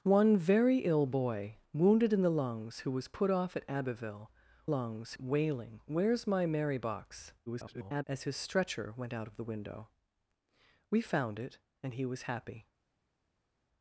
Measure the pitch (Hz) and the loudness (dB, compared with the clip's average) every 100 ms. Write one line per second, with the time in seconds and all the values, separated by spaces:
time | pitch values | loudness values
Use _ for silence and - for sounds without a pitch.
0 | 185 196 214 208 160 208 247 262 185 156 | 4 6 6 6 6 4 6 4 4 2
1 | 139 131 123 107 104 110 _ 147 185 220 | 2 2 0 -2 -6 -12 _ 4 6 6
2 | 226 208 180 160 127 113 113 - 139 131 | 6 4 4 2 0 -4 -8 -6 -4 -4
3 | - - 196 185 180 - - 139 131 117 | -6 -2 2 2 0 -6 -4 -4 -2 -4
4 | 110 104 110 _ _ _ - 139 117 110 | -8 -10 -16 _ _ _ -2 -2 -2 -6
5 | 113 - 131 147 156 131 113 110 - 156 | -10 -10 -2 0 2 -2 -6 -14 -4 0
6 | 208 233 - 190 175 151 151 135 113 101 | 2 2 0 0 2 0 0 0 -2 -4
7 | - - - _ - 120 120 127 98 143 | -8 -18 -18 _ -8 -8 -8 -12 -6 -6
8 | 143 139 143 131 - 190 180 - 107 117 | -4 -4 -4 -6 -2 0 0 -4 -8 -8
9 | 120 120 110 107 117 110 101 110 113 _ | -6 -6 -8 -8 -6 -6 -8 -12 -14 _
10 | _ _ _ _ _ _ _ _ _ 220 | _ _ _ _ _ _ _ _ _ 0
11 | 233 160 120 107 - - _ _ 131 120 | 2 0 0 -4 -10 -12 _ _ -8 -4
12 | 127 127 - 120 - 113 - _ _ _ | -4 -4 -4 -6 -8 -14 -18 _ _ _
13 | _ _ _ _ _ _ _ _ | _ _ _ _ _ _ _ _